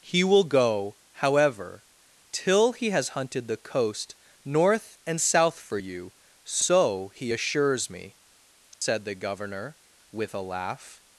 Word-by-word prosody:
"He 180 0 +2
will 195 +1 +7
go, 115 - +1 0.2
however, 140 -4 +1 0.5
till 210 +6 +4
he 235 -2 -2
has 135 -10 0
hunted 130 -3 -6
the 110 - -4
coast 105 -1 -4 0.3
north 190 +10 +2
and 165 0 -2
south 165 0 +4
for - - -7
you, 90 -2 -9 0.3
so 100 - +2
he 120 -3 -5
assures 130 0 0
me," - - -16 0.5
said 110 -1 -3
the 105 - -6
Governor, 100 +8 -8 0.3
with 110 0 -7
a 100 - -5
laugh. 90 -1 -9
130 Hz, 135 wpm, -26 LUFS, 100-165 Hz, 0.5 s, will